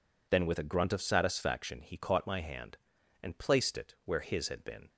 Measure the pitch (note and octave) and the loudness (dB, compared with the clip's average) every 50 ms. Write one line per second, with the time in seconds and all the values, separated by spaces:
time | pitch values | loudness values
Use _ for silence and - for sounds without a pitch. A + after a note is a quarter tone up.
0 | _ _ _ _ _ _ F#2+ F#2 F2 E2 E2+ - D#2+ D2 F#2 F2 F2+ F#2 G2+ F#2+ | _ _ _ _ _ _ 2 4 4 2 0 0 -2 0 2 2 2 2 0 -2
1 | - - G#2 F#2 F2 F#2 - - - C#2+ B1 - - - C#2+ B1+ - - F2 - | 0 4 4 4 4 4 0 0 0 -2 -2 -2 -6 -8 -10 -10 -10 -12 -12 -10
2 | - - F#2+ F2 - - G2 F#2 E2 D#2 C#2 A#1+ A#1 A1 - - _ _ _ _ | 0 2 2 2 2 0 -4 -4 -4 -6 -8 -8 -10 -12 -14 -20 _ _ _ _
3 | _ _ _ _ - G#2 - _ - - C#3+ C3 - - - - - - - _ | _ _ _ _ -10 -10 -8 _ 2 4 4 4 4 0 -2 -4 -10 -10 -16 _
4 | _ - E2+ D2 - - F#2+ E2+ - - C2+ - - A1+ A1 G#1 - - _ | _ -2 -2 -2 0 0 -2 -2 -2 -2 -6 -6 -8 -10 -10 -10 -16 -20 _